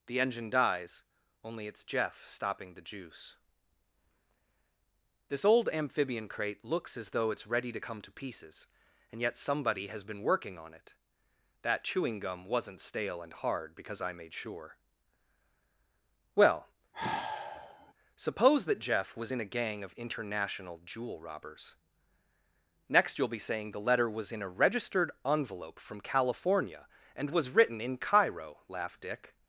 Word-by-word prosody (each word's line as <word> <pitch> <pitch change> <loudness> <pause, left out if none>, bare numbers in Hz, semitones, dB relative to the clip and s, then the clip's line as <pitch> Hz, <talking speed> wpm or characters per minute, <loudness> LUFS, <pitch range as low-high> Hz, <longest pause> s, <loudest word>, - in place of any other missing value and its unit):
The 125 +1 -1
engine 120 -3 0
dies, 90 -9 +2 0.4
only 110 -1 -8
it's 105 - -11
Jeff - - -2
stopping 90 - -4
the - - -17
'juice.' 95 -6 -12 1.9
This 140 +6 -1
old 225 +2 +8
amphibian 140 -7 -1
crate 105 0 -5
looks 165 -4 -2
as 110 -5 -6
though 110 -1 +1
it's - - -7
ready 120 +2 0
to 115 - -6
come 115 -3 -8
to - - -15
pieces 120 -12 -10 0.4
and 115 +2 -8
yet, 120 0 +1
somebody 135 -9 0
has 105 0 -8
been 100 0 -9
working 95 -3 +1
on 80 0 -15
it, - - -21 0.7
that - - +1
chewing 110 -3 0
gum 90 -1 -6
wasn't 115 -3 -2
stale 90 -5 -4
and 85 - -15
hard, - - -3
because - - -8
I 90 - -2
made 85 -2 -14
sure. - - -9 1.6
Well, - - +7 1.5
suppose 265 +6 +5
that 425 - +1
Jeff 95 - 0
was 115 +1 -5
in 130 -2 -2
a 105 - -6
gang 110 -4 -2
of 95 - -10
international 100 -6 -4
jewel 115 +1 -8
robbers," 80 -1 -11 1.1
"Next - - +6
you'll - - +3
be - - -4
saying 105 -1 -2
the 105 - -6
letter 120 +1 +4
was 110 0 -4
in 110 -2 -6
a 100 - -4
registered 185 - +3
envelope 130 - -1
from 105 -1 -11
California 135 - +1 0.3
and 145 - -2
was 155 -7 +2
written 115 - +6
in 125 +2 -3
Cairo!" 175 - +3
laughed - - -6
Dick. - - -9
115 Hz, 150 wpm, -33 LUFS, 100-130 Hz, 1.9 s, old